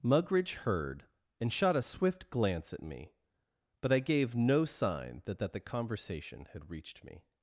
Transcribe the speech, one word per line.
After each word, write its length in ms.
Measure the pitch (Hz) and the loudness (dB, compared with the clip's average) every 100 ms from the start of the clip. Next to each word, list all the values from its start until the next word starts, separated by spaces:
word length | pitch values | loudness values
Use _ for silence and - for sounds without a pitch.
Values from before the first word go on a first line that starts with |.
Mugridge 500 | 123 147 175 185 180 - | 6 4 4 0 0 -4
heard 420 | 123 90 71 69 - _ _ _ | -2 0 -2 -6 -14 _ _ _
and 140 | 117 | -2
shot 220 | - 190 | 2 2
a 60 | 151 | 2
swift 500 | - - 185 - - | -2 0 0 0 -6
glance 420 | 127 101 85 - | 2 2 2 -6
at 100 | - | -10
me, 320 | 78 64 78 _ _ _ _ _ _ _ | -10 -10 -14 _ _ _ _ _ _ _
but 100 | 131 | 2
I 80 | 131 | 2
gave 360 | 135 147 127 | 4 2 2
no 300 | 117 120 143 | 2 4 4
sign 560 | 160 - 107 78 62 60 | 2 0 0 0 -6 -10
that 140 | - 95 | -8 -4
that 120 | 101 | -4
the 80 | 101 | -6
conversation 880 | - 120 117 107 - 82 - 58 - | -6 -6 -4 -6 -6 -8 -8 -14 -14
had 180 | - 80 | -14 -10
reached 320 | 82 - - | -10 -10 -16
me. 220 | - - _ _ | -16 -18 _ _